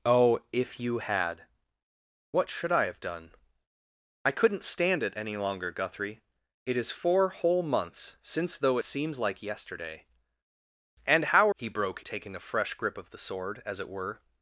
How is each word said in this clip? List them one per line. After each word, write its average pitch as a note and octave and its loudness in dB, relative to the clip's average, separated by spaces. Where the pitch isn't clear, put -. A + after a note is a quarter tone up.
"Oh, B2 6
if - -2
you A#2+ -2
had! F#2 -2
What F3 0
should - -4
I C3+ 4
have F2+ -8
done? E2+ -8
I - 4
couldn't G3+ 2
stand F3 0
it G2+ 0
any G#2+ -4
longer, G2 -2
Guthrie. G2+ -6
It B2+ 0
is A#2+ -2
four F#3 2
whole F3+ 2
months A2+ -2
since E3 -4
though C3 2
seems D3 -4
like G#2 -2
yesterday" E2+ -10
"And D#3 4
how?" G3+ 6
he A#2 -6
broke G2+ -2
taking G2+ -10
a F2 -8
fresh - -2
grip G#2 -4
of F#2+ -12
the - -16
sword, G2 -6
as G2+ -8
it F#2+ -6
were. F#2+ -6